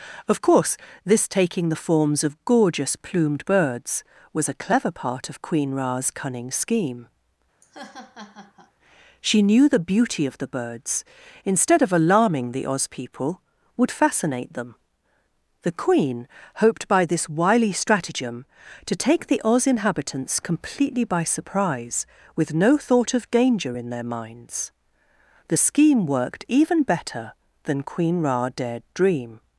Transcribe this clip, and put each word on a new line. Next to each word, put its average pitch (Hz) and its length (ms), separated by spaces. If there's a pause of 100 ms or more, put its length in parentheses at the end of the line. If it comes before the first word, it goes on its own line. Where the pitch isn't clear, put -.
(260)
Of 220 140
course 269 360 (280)
this - 220
taking 175 420
the 156 120
forms 151 420
of 147 220
gorgeous 196 500
plumed 151 500
birds 147 580 (300)
was 156 160
a - 100
clever - 320
part - 380
of - 120
Queen 143 300
Ra's 131 400
cunning 123 400
scheme. 131 560 (2250)
She 214 220
knew 226 260
the 220 120
beauty 185 460
of - 120
the 139 80
birds, 117 560 (420)
instead 240 380
of 190 80
alarming 165 600
the 131 140
Oz 135 200
people, 135 540 (360)
would 247 140
fascinate 156 600
them. 120 240 (880)
The 170 100
Queen 135 560 (280)
hoped 226 300
by 185 180
this 170 240
wily 190 440
stratagem 131 720 (400)
to 196 100
take 294 320
the - 160
Oz 240 240
inhabitants 202 720
completely - 640
by 170 220
surprise 147 840 (300)
with 156 180
no 214 220
thought 247 360
of 247 180
danger 233 460
in 120 140
their 120 140
minds. 117 680 (760)
The 165 100
scheme 277 500
worked 135 440
even 311 340
better 123 500 (300)
than 139 200
Queen 170 380
Ra 127 280
dared 120 340 (100)
dream. 131 460 (200)